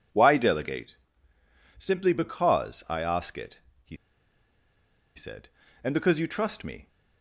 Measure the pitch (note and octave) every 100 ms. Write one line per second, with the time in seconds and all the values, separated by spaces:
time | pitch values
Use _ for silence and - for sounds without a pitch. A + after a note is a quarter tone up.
0 | _ G2+ B2+ D3 A#2 D#2 D2 C2 A#1 -
1 | _ _ _ _ _ _ _ - - F#3
2 | F#3 E3 E3 - F3 F2 A1+ - - E2
3 | E2 E2+ - - G#1+ - _ _ _ D#2+
4 | _ _ _ _ _ _ _ _ _ _
5 | _ - - G#1 - _ _ _ B2+ D3+
6 | F3+ D#3 D#3+ - G#3+ - D#2 A1 - _
7 | _ _